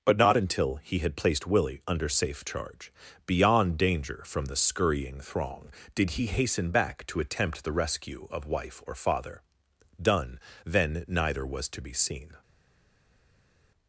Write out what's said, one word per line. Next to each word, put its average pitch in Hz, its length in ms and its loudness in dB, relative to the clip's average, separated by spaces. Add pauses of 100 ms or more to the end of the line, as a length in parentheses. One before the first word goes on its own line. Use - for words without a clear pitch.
But 104 120 6
not 107 180 8
until 85 420 2
he 90 220 -4
had 80 160 -2
placed 82 300 0
Willie 82 420 2
under 78 220 -2
safe - 340 -2
charge, - 480 -10 (340)
beyond 92 520 6
danger 87 480 0
from 73 200 -4
the 67 100 -8
scurrying 69 680 0
throng, - 500 -6 (220)
did 95 180 2
he 120 160 -2
hasten 101 420 -2
back - 380 -2
to 85 120 -4
attempt 80 440 -4
the 78 80 -4
rescue 76 580 -4
of 73 160 -8
wife - 400 -6
or - 80 -10
father; - 480 -4 (580)
done 78 380 2 (260)
then 82 440 0
neither 76 380 0
was 67 240 -6
to - 100 -10
be 65 140 -12
seen. - 420 -6 (1500)